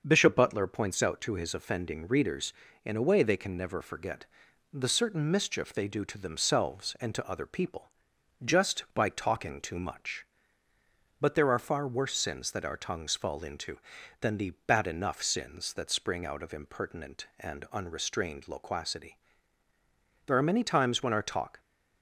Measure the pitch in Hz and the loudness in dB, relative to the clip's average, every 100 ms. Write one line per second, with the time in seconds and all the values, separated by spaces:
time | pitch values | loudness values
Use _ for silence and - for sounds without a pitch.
0 | 139 156 - 117 123 107 95 - 104 - | 6 8 8 8 4 4 -2 0 -2 2
1 | 101 85 - 95 85 87 - 92 85 80 | 2 2 -4 -2 -2 -6 -4 -4 -2 -6
2 | 85 139 110 69 - - - _ - 107 | 2 2 2 -2 -6 -10 -20 _ -4 0
3 | 135 202 117 98 101 90 90 87 - - | 4 4 4 2 0 -4 -4 -6 -8 -8
4 | 90 - - _ - _ _ 143 123 - | -8 -8 -12 _ -20 _ _ -4 0 2
5 | 233 175 147 196 - - 76 - 101 107 | 2 0 2 2 0 -4 -4 -4 -2 -4
6 | 98 107 95 80 - 135 80 87 - - | -6 -8 -8 -2 2 4 2 -4 -10 -6
7 | 117 - - 92 - - - - - _ | -6 -4 -6 -6 -6 -4 -4 -6 -16 _
8 | _ _ _ _ 117 165 190 - - - | _ _ _ _ 2 4 4 -2 -4 0
9 | 104 - 117 113 92 69 - 90 85 - | 0 2 0 0 -4 -10 -6 -4 -6 -6
10 | - - - _ _ _ _ _ _ _ | -10 -10 -14 _ _ _ _ _ _ _
11 | _ _ 147 160 143 120 - 143 143 123 | _ _ 2 4 6 4 2 -2 0 -2
12 | 135 - - 67 - 98 82 73 - 85 | -2 -2 -2 -4 -4 -4 -4 -6 -6 -6
13 | 78 - 95 73 80 73 - - - - | -4 -2 -2 -4 -8 -8 -10 -12 -16 -20
14 | - _ 117 104 95 - - 113 104 80 | -20 _ 0 0 -2 -4 4 4 4 -2
15 | 95 - - - 65 76 - - - - | -4 -2 -2 -2 -4 -10 -8 -6 -4 -2
16 | - 87 80 73 82 76 71 - 98 87 | -2 -2 -4 -6 -8 -10 -12 -8 -6 -6
17 | 71 - - _ 87 71 - 104 90 82 | -12 -14 -18 _ -10 -10 -8 -8 -6 -6
18 | - - 87 71 76 69 - 90 80 - | -4 -2 -2 -6 -10 -12 -6 -6 -4 -8
19 | - _ _ _ _ _ _ _ _ _ | -10 _ _ _ _ _ _ _ _ _
20 | _ _ - 131 151 220 233 156 123 120 | _ _ 2 4 6 2 4 4 4 2
21 | 127 107 - - - - _ _ _ _ | 2 0 0 -2 -4 -10 _ _ _ _